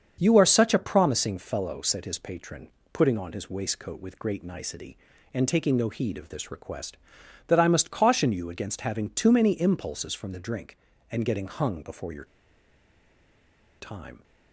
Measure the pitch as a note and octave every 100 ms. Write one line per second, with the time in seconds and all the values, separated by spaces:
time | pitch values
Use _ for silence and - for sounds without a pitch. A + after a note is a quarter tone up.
0 | _ - F#3 A3+ F#3 - A3+ G3 - G3+
1 | E3+ A#2+ A2+ F#2 - G#2+ F2+ C#2+ - G2
2 | F#2 F2 - F2 - C#2+ - _ _ -
3 | D3 A2 F2+ G2+ - F#2+ F#2+ - - D2+
4 | F#2 - A2 G2 F2 E2+ - F2+ - -
5 | _ _ _ B2+ B2+ E3 D3+ B2+ A#2 -
6 | A2+ - D#2 - - D#2+ - D2 - -
7 | _ - - - - E3 E3+ E3+ - -
8 | A3+ B3+ C3+ F#2+ E2+ F2 G2+ - B2 G#2+
9 | G#2 - A3+ A#3+ A3 F#3 F3 F#3 D#2+ D2
10 | - - F#2+ F#2 F#2 A2 - _ _ _
11 | _ - A2+ G2+ F#2+ - C#3 E2 - -
12 | F2 D2 - _ _ _ _ _ _ _
13 | _ _ _ _ _ _ _ _ - G2+
14 | C2+ - _ _ _